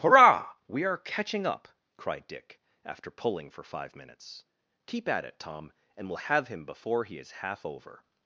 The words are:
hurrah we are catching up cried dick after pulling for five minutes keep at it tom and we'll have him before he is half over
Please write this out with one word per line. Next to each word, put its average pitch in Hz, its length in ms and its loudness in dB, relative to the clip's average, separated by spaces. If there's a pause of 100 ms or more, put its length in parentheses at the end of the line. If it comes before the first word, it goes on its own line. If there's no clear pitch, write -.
hurrah 226 500 8 (140)
we 147 160 -2
are 185 140 0
catching - 480 -4
up - 220 -4 (280)
cried - 300 -6
dick - 340 -16 (240)
after 82 280 -12
pulling 85 400 -4
for 82 120 -16
five 71 320 -10
minutes 64 500 -20 (420)
keep 233 200 -6
at 98 180 -2
it 60 120 -14
tom 78 360 -12 (220)
and 98 120 -10
we'll 87 180 -8
have 147 220 0
him 87 180 -10
before 113 380 -4
he 101 160 -10
is - 260 -16
half 95 220 -8
over 69 360 -14 (220)